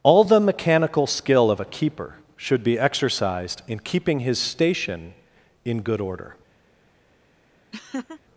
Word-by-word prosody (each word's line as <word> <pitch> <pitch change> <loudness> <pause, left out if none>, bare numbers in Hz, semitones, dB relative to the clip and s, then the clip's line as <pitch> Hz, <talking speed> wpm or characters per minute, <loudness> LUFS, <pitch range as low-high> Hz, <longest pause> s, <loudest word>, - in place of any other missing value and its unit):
All 205 +6 +8
the 220 0 +6
mechanical 160 -6 +2
skill 135 -6 +3
of 105 - -3
a 100 - -6
keeper 155 -1 -6 0.2
should 130 -6 -2
be 120 0 +1
exercised 100 -11 -1
in 110 -2 -8
keeping 170 - -2
his 125 -1 -2
station 165 - -2 0.5
in 115 -2 -4
good 110 -1 -3
order. 95 -2 -9
130 Hz, 120 wpm, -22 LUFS, 105-160 Hz, 0.5 s, All